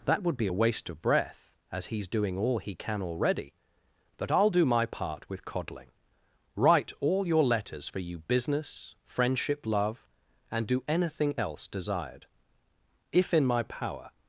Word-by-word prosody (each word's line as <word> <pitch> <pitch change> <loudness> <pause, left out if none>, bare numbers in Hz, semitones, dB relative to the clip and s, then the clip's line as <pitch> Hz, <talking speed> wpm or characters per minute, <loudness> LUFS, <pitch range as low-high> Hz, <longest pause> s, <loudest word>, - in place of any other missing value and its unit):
"That 205 - +2
would 170 -6 0
be 110 -4 +1
a 95 - -1
waste 115 +4 +1
of 80 -1 -10
breath, - - +1 0.2
as - - -4
he's 105 -4 -4
doing 100 -2 -1
all 115 +4 +1
he 100 -2 -7
can 105 +3 -4
already; 85 -5 -1 0.6
but - - -4
I'll 210 +1 +6
do 175 -4 +5
my 120 -2 +4
part 80 -8 -7
with - - -8
coddling, 65 -1 -7 0.6
write - - +5
all 185 +6 +1
your 160 -2 +5
letters 100 - 0
for 85 - -5
you 85 -2 -7
business, 125 - -1
friendship, 130 +3 0
love 110 +1 -1 0.4
and 115 -1 -1
do 125 +2 +1
anything 155 -2 +1
else - - -3
desired; 95 -7 -4 0.9
if 180 0 +4
in 155 -4 +6
my 120 -2 +2
power." - - -7
115 Hz, 165 wpm, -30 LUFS, 95-145 Hz, 0.9 s, I'll